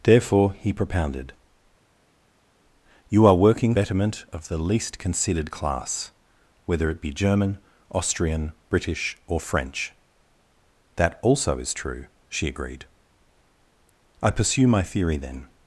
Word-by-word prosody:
"Therefore," 110 Hz, -4 st, +6 dB
he 100 Hz, 0 st, -3 dB
propounded, 70 Hz, -10 st, -4 dB, 1.8 s
"you 105 Hz, +2 st, +6 dB
are 95 Hz, 0 st, +8 dB
working 115 Hz, +2 st, +5 dB
betterment 100 Hz, +1 st, 0 dB
of 80 Hz, -1 st, -11 dB
the 80 Hz, -, -4 dB
least 100 Hz, +8 st, -2 dB
considered 85 Hz, -3 st, -1 dB
class, -, -, -4 dB, 0.5 s
whether 80 Hz, -2 st, 0 dB
it -, -, -8 dB
be 75 Hz, -, -6 dB
German, 100 Hz, +5 st, +1 dB, 0.3 s
Austrian, 80 Hz, -1 st, -1 dB, 0.2 s
British, -, -, -2 dB
or -, -, -2 dB
French?" 65 Hz, +1 st, -4 dB, 1.0 s
"That 85 Hz, -1 st, +1 dB
also 125 Hz, -, +3 dB
is 60 Hz, -, -3 dB
true," 65 Hz, -2 st, -8 dB, 0.2 s
she -, -, -3 dB
agreed. 65 Hz, +1 st, -9 dB, 1.4 s
"I -, -, +4 dB
pursue 130 Hz, -2 st, +3 dB
my 105 Hz, -5 st, +5 dB
theory, 85 Hz, -3 st, -2 dB
then. 65 Hz, -1 st, -11 dB
90 Hz, 120 wpm, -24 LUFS, 75-100 Hz, 1.8 s, are